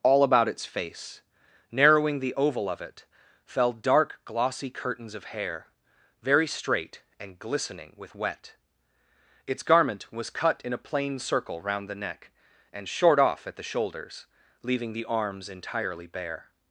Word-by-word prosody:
All 140 +1 +7
about 120 -4 +6
its - - -4
face, 85 - -7 0.5
narrowing 150 +3 +6
the 130 -1 -3
oval 140 -1 0
of - - -5
it, - - -13 0.4
fell 120 -1 +2
dark 115 -2 +3
glossy 130 +1 -2
curtains 120 -4 -6
of 105 - -10
hair, - - -6 0.6
very 140 +5 +5
straight 145 - -2 0.2
and 95 -2 -13
glistening - - -5
with - - -15
wet. - - -5 0.9
Its 130 - -4
garment 160 - +4
was 115 0 -7
cut 165 0 +1
in 125 - -3
a 120 - -7
plain 140 -2 -2
circle 85 -8 -2
round 100 0 -3
the 100 - -7
neck, 100 0 -8 0.4
and 100 -2 -8
short 165 - +6
off 140 - +4
at - - -10
the - - -10
shoulders, - - -5 0.4
leaving 120 -2 -2
the 115 +1 -5
arms 100 -4 -3
entirely 90 -2 -5
bare. 85 -1 -8
120 Hz, 155 wpm, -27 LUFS, 100-140 Hz, 0.9 s, All